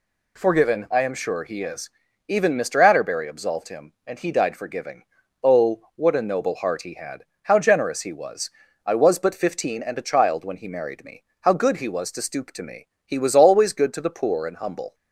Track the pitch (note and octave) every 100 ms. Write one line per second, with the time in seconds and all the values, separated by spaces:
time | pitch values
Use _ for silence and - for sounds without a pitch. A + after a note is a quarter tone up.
0 | _ _ _ _ G3 D#3+ B2 A2 G2+ B2
1 | C3 C3 - F2 D#2+ G#2 F2+ E2 - _
2 | _ _ - G3+ F3+ B2+ A2+ C3+ F#3+ F3
3 | F#2+ E2+ D2+ D2+ G2 E2 - E2+ D2+ _
4 | - B2 F3 C3 F2+ - F#2 F2+ D2 B1
5 | _ _ _ _ C3+ B2+ A#2 A2 _ -
6 | E3 D3 G#2+ F#2+ F2+ E2+ F#2+ E2 F2 E2
7 | D2+ C2 _ _ - G#3 G3+ F#3 G2+ D2+
8 | G2 D2+ C#2 - - _ _ _ - A2+
9 | D#3+ F3+ F#3+ - E3+ - C#3 A2+ - B2
10 | - C#3 G#2 D#2+ F#2 F#2 G#2+ F2+ D2+ C2+
11 | - - _ _ F3 F#3 B3 G3+ B2 F2
12 | F2+ - - C#3 B2+ - D#2+ A#1+ _ _
13 | _ C3+ C3 C#3 E3 G3 G#3+ - C#3 D3+
14 | D#3+ - A#2+ E2 E2 F2 G#2+ D#2+ G#1+ _
15 | _